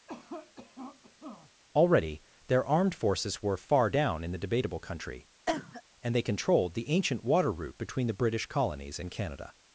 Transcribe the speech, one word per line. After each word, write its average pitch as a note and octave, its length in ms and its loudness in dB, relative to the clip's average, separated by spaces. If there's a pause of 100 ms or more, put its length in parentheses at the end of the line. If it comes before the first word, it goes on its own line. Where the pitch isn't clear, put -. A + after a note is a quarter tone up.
(1700)
Already C3 480 4 (260)
their B2+ 180 2
armed E3+ 280 2
forces - 480 0
were G2+ 140 0
far B2+ 320 4
down F#2+ 360 0
in E2+ 80 -4
the F2+ 60 -6
debatable F#2+ 420 -2
country, - 460 -10 (760)
and A#2+ 120 -2
they A#2+ 80 4
controlled G#2 520 2
the B2 160 -4
ancient D3 340 0
water C#3+ 280 2
route D#2+ 260 -6
between B2 280 -4
the G#2+ 140 -2
British A2+ 260 0
colonies D2 540 -4
and F2 100 -6
Canada. - 460 -8 (200)